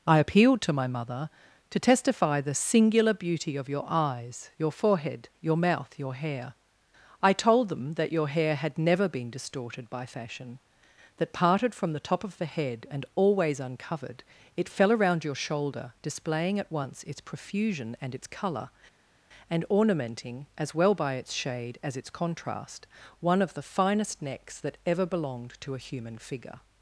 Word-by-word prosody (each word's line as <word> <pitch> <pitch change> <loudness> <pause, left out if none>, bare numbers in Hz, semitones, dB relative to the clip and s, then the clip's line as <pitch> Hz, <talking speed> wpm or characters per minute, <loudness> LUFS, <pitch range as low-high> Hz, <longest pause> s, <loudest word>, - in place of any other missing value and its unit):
I 160 -1 +9
appealed 210 - +7
to 165 - +1
my 130 -3 0
mother, 125 +4 -5 0.4
to 205 - -1
testify 245 - +4
the 145 0 -4
singular 220 - +6
beauty 170 -6 -3
of 140 -1 -6
your 145 - -3
eyes, 125 -7 -2
your 155 -2 0
forehead, 165 - 0
your 160 -1 +1
mouth, 170 -6 0
your 135 -2 -6
hair. 135 -4 -6 0.7
I 195 +1 +8
told 225 +4 +5
them 155 -1 -5
that 160 -2 -1
your 160 -2 +1
hair 155 +1 +2
had 150 +1 -4
never 175 +5 +4
been 125 -8 -7
distorted 125 -2 -9
by 125 0 -7
fashion; 120 +1 -11 0.6
that, - - -2
parted 195 +7 +4
from 185 -5 -2
the 150 - -4
top 180 +5 -1
of 200 -6 -10
the 175 - -3
head 135 -7 -5
and 140 -2 -7
always 190 -7 +4
uncovered, 130 0 -9 0.3
it 175 - -1
fell 195 +1 +4
around 180 -8 +4
your 145 -3 -4
shoulder, 135 -4 -4
displaying 160 +5 -2
at 195 -2 -5
once 140 -4 -6
its 145 - -11
profusion 165 - -4
and 130 -2 -7
its - - -11
colour, - - -6 0.8
and 165 0 -1
ornamenting, 140 - +1
as 155 0 -5
well 185 +5 +6
by 145 -8 -1
its 125 - -7
shade 120 -3 -4
as 140 -2 -5
its 130 - -9
contrast, 170 -3 -6 0.4
one 175 +3 +4
of 195 - 0
the 145 - -8
finest 195 +5 +1
necks 135 -3 -9
that 145 -3 -7
ever 180 +2 +2
belonged 130 -9 -5
to 135 -2 -7
a 125 -2 -10
human 115 -5 -10
figure. 130 0 -12
155 Hz, 170 wpm, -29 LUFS, 130-180 Hz, 0.8 s, I